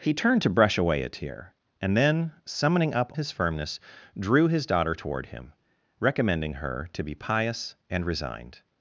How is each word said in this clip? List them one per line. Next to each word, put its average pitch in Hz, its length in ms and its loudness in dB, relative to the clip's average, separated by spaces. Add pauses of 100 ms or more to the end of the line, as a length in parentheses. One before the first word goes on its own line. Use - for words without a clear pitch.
He 151 140 0
turned 233 260 4
to - 80 2
brush 104 300 6
away 80 240 2
a 60 60 -6
tear, - 440 -12 (260)
and 95 160 0
then, 156 360 2 (120)
summoning 160 500 0
up 123 200 -2
his 147 220 -6
firmness, 80 460 -2 (380)
drew 120 300 4
his 160 180 0
daughter 82 300 0
toward 67 320 -8
him, 62 260 -16 (460)
recommending 90 560 2
her 69 380 -6
to - 100 -6
be 76 120 -6
pious 110 600 -4 (160)
and 90 140 -2
resigned. 67 560 -6 (200)